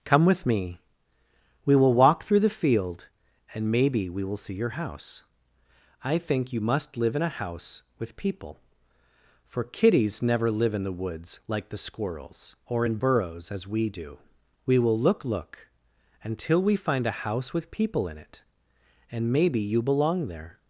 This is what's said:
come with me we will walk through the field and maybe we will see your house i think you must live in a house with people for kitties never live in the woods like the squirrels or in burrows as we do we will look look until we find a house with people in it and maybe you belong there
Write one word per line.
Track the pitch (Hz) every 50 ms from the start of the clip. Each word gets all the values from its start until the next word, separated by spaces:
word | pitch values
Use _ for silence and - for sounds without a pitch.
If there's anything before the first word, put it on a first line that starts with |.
| _
come | - 139 147 165
with | 180 185 - -
me | 127 117 101 92 90 87 - _ _ _ _ _ _ _ _ _ _ _ _ _ _ _ _ _
we | 143 143
will | 135 135 131 120
walk | 120 127 143 170 - -
through | - 208 208
the | 202 208
field | - - - 143 120 104 92 90 85 - - _ _ _ _ _ _ _ _ _ -
and | 110 110 107
maybe | 113 120 135 143 127 110 95 90
we | 87 98 98
will | 95 104
see | 101 - - 98
your | 95 117 117
house | - 151 170 113 73 71 - - - - _ _ _ _ _ _ _ _ _ _ _ _ _ _ _ _ -
i | 127 151
think | 170 - - 139 131 123 127
you | 127 113
must | 104 113 127 151 - - -
live | 120 117 113 123
in | 147
a | 165 165
house | - - 110 90 85 - - - - - _ _ _ _
with | 113 - -
people | - - 196 190 _ - 76 - _ _ _ _ _ _ _ _ _ _ _ _ _ _ _ _ _ _
for | _ - 127 117
kitties | 120 - - - 226 190 139 107 104 - -
never | 123 120 120 113 113 113
live | 107 107 117 113 104
in | 101 95
the | 95
woods | 92 87 92 92 82 82 85 - - - _
like | - 107 104 98 _
the | -
squirrels | 101 - - - - 107 92 85 76 67 - - - - - - _ _
or | - 120 117 120
in | 113 113
burrows | 107 127 131 131 117 95 85 82 85 82 -
as | 101 95 90
we | 98 107 110 113 107
do | 98 90 80 73 71 - _ _ _ _ _ _ _ _ _
we | - 127
will | 127 117 117 110 110
look | 123 170 208 - -
look | 127 107 87 80 _ - - - _ _ _ _ _ _ _ _ _ _ _ -
until | 110 110 - - - 160 180
we | 190 208 208
find | 190 - - 143 131 117
a | 113 104 -
house | - 107 110 127 131 - -
with | 170 - _
people | - - 220 220 - 147 98
in | 85 78
it | 76 - _ - - _ _ _ _ _ _ _ _ _ _ _ _ _ _
and | - 117 113 117
maybe | 123 147 175 180 131 113
you | 104 101 107 117
belong | 117 135 139 143 147 156 175 185 151
there | 98 82 78 80 80 - _ _